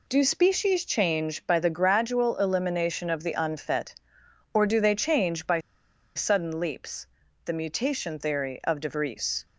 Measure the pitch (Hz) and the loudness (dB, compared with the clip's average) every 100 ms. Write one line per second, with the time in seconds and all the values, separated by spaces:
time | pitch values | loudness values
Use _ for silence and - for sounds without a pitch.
0 | _ 277 269 - 359 381 392 359 - - | _ 2 2 4 4 4 0 0 0 0
1 | 175 160 156 151 - 165 170 160 185 202 | 2 2 -2 -4 0 2 2 2 4 4
2 | 233 247 240 - 196 185 185 175 170 - | 2 0 0 2 0 2 0 0 -2 -2
3 | 175 160 165 - 160 156 - 131 - - | -4 -2 -2 -2 -2 -4 -2 -4 -4 -16
4 | _ _ _ _ _ 214 208 226 208 208 | _ _ _ _ _ 0 2 4 2 2
5 | - 294 180 170 - 170 - _ _ _ | 0 0 0 -2 -2 -2 -4 _ _ _
6 | _ - - 202 165 160 170 - - - | _ -8 0 0 0 -2 -4 -4 -12 -14
7 | - _ _ _ - 160 160 - 262 269 | -16 _ _ _ -6 -4 -4 -2 -2 -2
8 | 175 156 151 143 135 127 - 151 143 151 | -6 -4 -4 -2 -4 -4 -2 -2 -2 -2
9 | 147 - - - - | -4 -4 -6 -6 -8